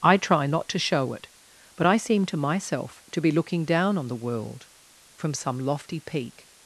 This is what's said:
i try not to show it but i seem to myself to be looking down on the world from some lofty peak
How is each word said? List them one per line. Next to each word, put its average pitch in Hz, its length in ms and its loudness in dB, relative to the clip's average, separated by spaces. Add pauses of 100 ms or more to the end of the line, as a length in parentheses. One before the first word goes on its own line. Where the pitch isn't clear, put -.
i 180 140 8
try 156 300 2
not 156 220 -2
to 185 100 -4
show 135 340 0
it - 160 -14 (460)
but 170 120 2
i 190 120 6
seem 208 300 2
to 180 100 -6
myself 143 640 -4 (100)
to 165 80 -2
be 160 100 4
looking 165 340 0
down 180 320 2
on 131 120 -4
the 117 140 -6
world 117 440 -6 (440)
from 151 220 -4
some 127 260 -4
lofty 143 400 -4
peak - 480 -8 (200)